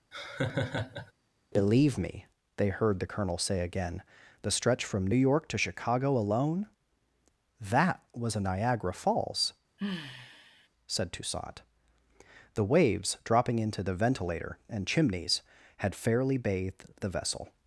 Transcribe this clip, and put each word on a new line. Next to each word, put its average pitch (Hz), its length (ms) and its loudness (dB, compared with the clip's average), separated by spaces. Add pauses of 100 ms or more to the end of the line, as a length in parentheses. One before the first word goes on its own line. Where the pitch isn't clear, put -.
(1500)
"Believe 113 440 4
me," - 300 -6 (300)
they 101 120 2
heard 104 300 0
the - 80 -2
colonel 92 300 -4
say 92 240 -2
again, 90 420 -4 (380)
"the 104 100 -2
stretch - 340 2
from 95 220 0
New 104 80 4
York 135 360 4
to 113 100 -4
Chicago 127 580 0
alone" 135 520 0 (920)
"That 120 420 2 (100)
was 117 240 -4
a 101 40 0
Niagara 98 520 0
Falls," - 600 -2 (1300)
said - 260 -4
Toussaint. - 500 -10 (920)
The 110 100 0
waves, 104 600 4
dropping 117 340 4
into 107 240 -2
the 95 120 -2
ventilator 87 640 0 (100)
and 101 180 -4
chimneys, 92 560 0 (360)
had 98 160 -2
fairly 131 420 2
bathed 95 500 -2 (140)
the 104 80 -4
vessel. - 420 -6 (180)